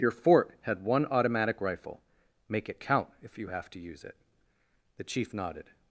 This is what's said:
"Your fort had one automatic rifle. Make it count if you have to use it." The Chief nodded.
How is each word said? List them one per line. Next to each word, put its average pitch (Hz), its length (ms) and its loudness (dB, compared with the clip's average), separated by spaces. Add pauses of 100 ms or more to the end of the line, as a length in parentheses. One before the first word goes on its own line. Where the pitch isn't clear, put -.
"Your 120 80 2
fort 160 520 4
had 98 220 -2
one 127 220 2
automatic 117 560 0
rifle. 92 400 -6 (480)
Make 107 200 -4
it - 100 -10
count 127 300 0 (120)
if - 160 -18
you 104 120 -8
have 90 200 -6
to 92 100 -14
use 85 240 -14
it." - 120 -16 (800)
The 120 60 -12
Chief - 280 -4
nodded. 85 420 -8 (160)